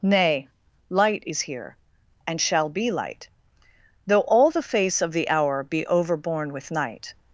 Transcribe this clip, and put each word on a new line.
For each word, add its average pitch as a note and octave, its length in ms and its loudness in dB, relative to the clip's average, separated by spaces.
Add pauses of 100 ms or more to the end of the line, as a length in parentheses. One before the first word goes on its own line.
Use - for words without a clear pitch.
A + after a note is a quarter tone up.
Nay, F#3 440 4 (420)
light G3+ 380 2
is D#3 140 -6
here, B2 360 -12 (480)
and - 160 -6
shall D#3 280 0
be G#3 200 -4
light, A2 400 -8 (800)
Though G3+ 160 4
all B3 260 6
the E4 140 -2
face F#3+ 400 0
of E3+ 100 -2
the D#3+ 160 -2
hour C#3+ 340 0
be D#3 260 -4
overborne D#3+ 680 -2
with C#3 180 -10
night. C#3 420 -6 (200)